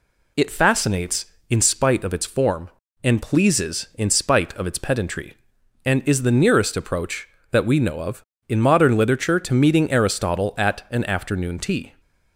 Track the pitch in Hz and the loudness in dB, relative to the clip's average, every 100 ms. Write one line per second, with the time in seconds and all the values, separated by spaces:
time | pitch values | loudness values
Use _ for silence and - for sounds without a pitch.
0 | _ _ _ - 143 - 170 226 123 95 | _ _ _ -2 -2 2 2 2 0 -2
1 | 87 - - _ _ 113 - - 135 123 | -2 -6 -8 _ _ 0 0 2 0 0
2 | 101 90 - - 131 85 87 _ _ _ | -2 -6 -4 -2 0 -2 -10 _ _ _
3 | 127 113 - 151 202 113 80 85 - - | 0 0 2 2 2 2 -4 -8 -12 -6
4 | 104 - - 127 85 - 90 - - 123 | -2 0 2 0 0 -6 -8 -6 -4 -2
5 | 87 - - - _ _ _ _ 131 135 | -4 -8 -12 -20 _ _ _ _ -2 0
6 | 139 135 123 120 202 190 104 95 - 87 | 0 0 2 4 4 4 0 -4 -4 -6
7 | 85 - - _ _ - 90 151 107 76 | -6 -10 -12 _ _ 0 2 2 0 -4
8 | 82 131 _ _ - 110 120 165 147 110 | -8 -10 _ _ -4 0 2 4 4 4
9 | 113 131 - 175 - 127 147 160 156 127 | 2 0 0 -2 0 2 4 2 2 0
10 | 101 - 95 87 101 - 104 - - 120 | 0 -2 -2 -2 -4 -2 -2 -2 -6 -6
11 | 107 95 - 95 87 87 - 190 - _ | -4 -6 -4 -4 -4 -6 -4 -4 -6 _
12 | _ _ _ | _ _ _